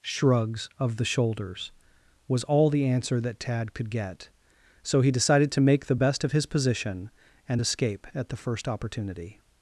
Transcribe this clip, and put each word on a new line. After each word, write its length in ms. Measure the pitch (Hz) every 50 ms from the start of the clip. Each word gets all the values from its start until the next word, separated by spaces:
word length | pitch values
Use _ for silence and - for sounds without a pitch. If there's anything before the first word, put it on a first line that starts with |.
Shrugs 680 | - - - - 147 135 127 120 113 110 113 110 - - _ -
of 180 | 135 120 113
the 80 | 110 120
shoulders 640 | - - 139 120 113 107 110 104 95 92 - - - - _ _ _ _ _ _ _ _ _ _
was 160 | - 131 120 -
all 240 | - 147 147 156 151
the 160 | 147 147 139
answer 360 | 131 127 127 - - 131 120
that 180 | 117 123 110 _
Tad 340 | - 127 120 117 113 110 _
could 160 | - 123 107
get, 400 | 113 113 104 95 90 - - - _ _ _ _ _ _ _ _ _ _ _
so 180 | - - 135
he 100 | 127 139
decided 400 | 127 123 - - 143 143 147 143
to 100 | - 143
make 240 | 135 139 139 143 -
the 100 | - 139
best 300 | 123 131 131 139 - -
of 80 | 135
his 140 | 143 151 139
position 640 | - - 151 131 127 113 - - 110 92 92 95 104 _ _ _ _ _ _ _
and 140 | - 127 117
escape 460 | 117 - - - 135 113 101 - - - -
at 160 | - - -
the 60 | 120
first 320 | - - 127 117 - -
opportunity. 720 | 131 110 104 - 107 - 113 104 98 90 - 85 95 107 _ _ _ _ _